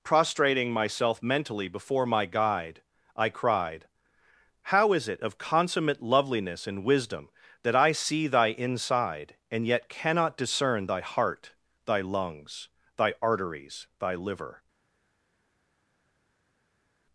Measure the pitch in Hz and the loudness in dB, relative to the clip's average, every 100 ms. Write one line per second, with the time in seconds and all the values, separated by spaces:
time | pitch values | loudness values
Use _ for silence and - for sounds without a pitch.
0 | - 160 165 - 143 131 120 113 107 - | 4 4 4 2 2 2 0 0 -2 0
1 | 117 110 117 143 147 104 95 98 - 135 | 0 0 0 0 -2 -6 -6 -8 -2 0
2 | 123 110 98 107 110 98 82 80 _ _ | 2 0 0 0 2 0 -4 -14 _ _
3 | _ - 110 - 123 104 85 80 - _ | _ -2 -2 2 2 2 0 -8 -16 _
4 | _ _ _ _ _ _ - 190 214 175 | _ _ _ _ _ _ 2 4 6 2
5 | 110 87 110 - - 160 175 185 156 139 | 0 -4 -6 -8 0 2 2 0 0 -2
6 | 117 131 139 120 92 85 - 98 98 139 | 4 4 4 -2 -2 -8 -8 -4 2 2
7 | 117 87 73 _ - _ 120 123 156 156 | 2 -10 -12 _ -20 _ 0 4 4 2
8 | - 156 156 123 110 110 123 123 - 123 | -2 -2 2 4 4 0 -4 -4 -2 0
9 | 107 76 76 _ _ 113 117 120 - - | 0 -6 -12 _ _ -4 0 0 -2 -6
10 | 160 170 160 139 127 - 139 110 95 92 | -2 0 0 -2 -4 -2 0 0 -2 -4
11 | - - 107 78 - _ _ _ - 104 | -4 -2 -2 -2 -18 _ _ _ -2 -2
12 | 95 98 90 78 73 - - _ _ - | 0 -4 -4 -8 -16 -16 -18 _ _ 0
13 | 110 - 113 107 92 76 71 - - _ | 0 0 0 0 -2 -6 -12 -18 -20 _
14 | 92 90 95 90 67 - _ _ _ _ | -6 -4 -6 -8 -10 -14 _ _ _ _
15 | _ _ _ _ _ _ _ _ _ _ | _ _ _ _ _ _ _ _ _ _
16 | _ _ _ _ _ _ _ _ _ _ | _ _ _ _ _ _ _ _ _ _
17 | _ | _